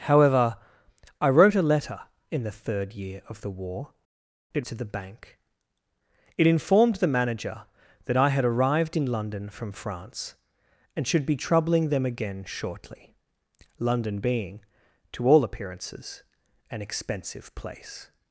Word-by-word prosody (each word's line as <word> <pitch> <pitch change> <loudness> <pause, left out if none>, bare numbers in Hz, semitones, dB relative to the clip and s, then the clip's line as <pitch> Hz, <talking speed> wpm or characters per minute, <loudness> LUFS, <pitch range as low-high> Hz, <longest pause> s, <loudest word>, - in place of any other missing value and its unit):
However, 135 -6 +6 0.6
I 145 - +4
wrote 175 +10 +9
a 195 - +3
letter 150 -3 +1 0.3
in 155 -5 -2
the 110 -3 -7
third 100 -2 -5
year 95 -2 -10
of 110 -2 -13
the 100 - -6
war; 95 -1 -9 0.6
it - - -3
to 115 - -9
the 125 - -7
bank. 100 0 -12 1.0
It 165 - +5
informed 195 +6 +5
the 160 -7 +3
Manager 120 -3 -2 0.4
that 125 - -1
I 135 +2 +5
had 135 -2 +1
arrived 140 +7 +1
in 145 -5 +1
London 105 -3 -5
from 105 0 -9
France 95 -2 -9 0.6
and 125 - -3
should 150 -2 +2
be 150 - +1
troubling 165 +2 +2
them 135 -3 +1
again 105 -6 -5
shortly, - - -10 0.6
London 115 -4 -1
being 105 -3 -3 0.5
to 120 +1 -2
all 150 -1 +8
appearances 95 -3 -9 0.5
an - - -8
expensive - - -7
place. - - -13
120 Hz, 140 wpm, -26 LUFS, 105-150 Hz, 1.0 s, wrote